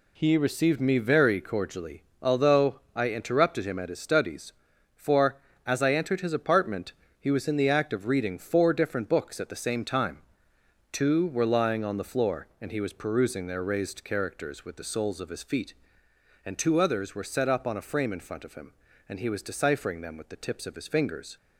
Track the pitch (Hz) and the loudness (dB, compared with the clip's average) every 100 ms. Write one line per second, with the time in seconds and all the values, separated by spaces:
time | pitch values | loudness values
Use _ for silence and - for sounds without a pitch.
0 | _ - 156 160 143 - 165 135 131 131 | _ 0 4 4 4 2 2 2 2 2
1 | 110 151 131 98 - 107 92 95 80 71 | 4 6 6 4 -2 -4 -2 -6 -10 -12
2 | _ _ 131 127 147 143 139 127 _ 117 | _ _ 0 4 6 6 4 -2 _ -4
3 | 120 113 - 127 170 - 98 92 90 90 | -2 -4 -2 2 2 2 -4 -4 -6 -10
4 | - 156 104 71 - _ _ _ _ _ | 0 0 0 -8 -16 _ _ _ _ _
5 | - 143 135 - _ _ - 127 135 147 | 2 4 4 0 _ _ -4 0 2 2
6 | 160 185 175 151 - 180 147 98 - _ | 0 -4 -2 -4 2 2 2 -6 -8 _
7 | _ _ 139 139 156 147 139 147 143 104 | _ _ 0 0 0 2 4 2 0 -4
8 | 104 139 107 92 - 170 170 165 156 127 | 0 0 0 -6 0 4 4 2 0 -2
9 | 104 160 - - 95 - 120 120 110 131 | 0 0 0 -10 -10 -6 -4 -4 -2 -2
10 | 104 71 _ _ _ _ _ _ _ - | -2 -6 _ _ _ _ _ _ _ -2
11 | 139 160 180 123 113 117 113 110 104 101 | 2 2 0 0 2 4 2 0 -2 -4
12 | 92 127 110 80 - _ 107 110 101 - | -2 0 0 0 -8 _ -8 -4 -4 -4
13 | 107 113 123 98 90 90 92 101 95 - | -2 2 2 0 -6 -4 -2 -2 -2 -8
14 | - 101 92 - 78 73 85 - 69 113 | -4 -2 -2 -6 -10 -10 -14 -12 -8 -4
15 | 107 90 82 85 - 139 - - _ _ | -2 -4 -10 -10 -4 -4 -4 -16 _ _
16 | _ _ _ _ - 98 160 160 185 107 | _ _ _ _ -10 -2 0 2 2 0
17 | 98 104 95 - 131 127 123 101 - 147 | -4 -8 -6 -2 0 0 -2 -6 -4 -2
18 | 127 90 - 80 78 - 73 _ _ _ | -2 -6 -10 -14 -12 -16 -18 _ _ _
19 | - 101 117 101 - - 143 143 101 85 | -14 -6 -4 -6 -8 -2 0 0 -2 -8
20 | 82 80 - 90 - - 92 82 - 156 | -12 -12 -16 -10 -8 -8 -8 -12 -2 0
21 | 135 71 - - _ | 0 -4 -14 -20 _